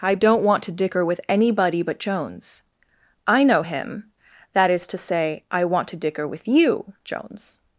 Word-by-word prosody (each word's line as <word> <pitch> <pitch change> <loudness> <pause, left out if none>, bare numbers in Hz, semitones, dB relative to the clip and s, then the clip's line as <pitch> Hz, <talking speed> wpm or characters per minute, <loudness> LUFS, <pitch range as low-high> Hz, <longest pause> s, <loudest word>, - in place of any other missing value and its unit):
I 190 +1 +3
don't 220 +3 +4
want 205 -1 +3
to 195 - -6
dicker 185 0 -1
with 175 +1 -2
anybody 195 -5 +2
but - - -5
Jones. 195 -2 -5 0.6
I 255 +3 +5
know 240 - +5
him; 170 - -7 0.5
that 190 -1 +5
is 180 0 +2
to 190 - -5
say, 165 -4 -1
I 180 -1 +1
want 175 0 0
to 180 - -11
dicker 155 -1 -4
with 155 +7 -11
you, 265 -7 +3
Jones. - - -8
185 Hz, 175 wpm, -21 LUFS, 170-210 Hz, 0.6 s, I